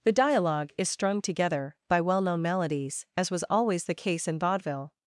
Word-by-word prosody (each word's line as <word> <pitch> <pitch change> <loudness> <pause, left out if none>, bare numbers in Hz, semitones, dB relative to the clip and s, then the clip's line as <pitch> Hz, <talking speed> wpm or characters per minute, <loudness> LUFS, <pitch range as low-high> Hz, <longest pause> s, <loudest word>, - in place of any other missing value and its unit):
The 225 - +6
dialogue 170 - +3
is 190 -2 +2
strung 200 +2 0
together 170 -7 -1
by 175 -1 +5
well 185 +3 +2
known 175 -3 0
melodies, 160 -5 -2
as 180 0 0
was 175 - -1
always 205 -5 +2
the 175 - -3
case 170 -1 -2
in 160 -1 -1
vaudeville. 155 -6 -2
175 Hz, 190 wpm, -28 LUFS, 160-190 Hz, -, The